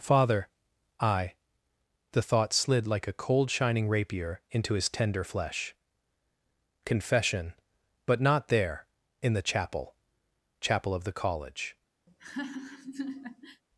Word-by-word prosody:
Father, 125 -9 +5 0.5
I. 95 -5 +1 0.8
The - - +3
thought 110 -3 +2
slid 125 -6 +4
like 105 -2 -1
a 100 - -3
cold 130 +6 +2
shining 115 -5 +2
rapier 95 -4 -1
into 115 -2 0
his 95 -3 +3
tender 100 -6 -1
flesh: - - -4 1.1
confession. 105 -6 +1 0.5
But 125 0 +3
not 140 -1 +4
there 95 -10 +2 0.4
in 125 - +3
the 100 -3 0
chapel - - -2 0.7
chapel 95 - +1
of 90 -1 -4
the 105 - -4
college. 85 -7 -4
105 Hz, 110 wpm, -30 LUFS, 95-120 Hz, 1.1 s, Father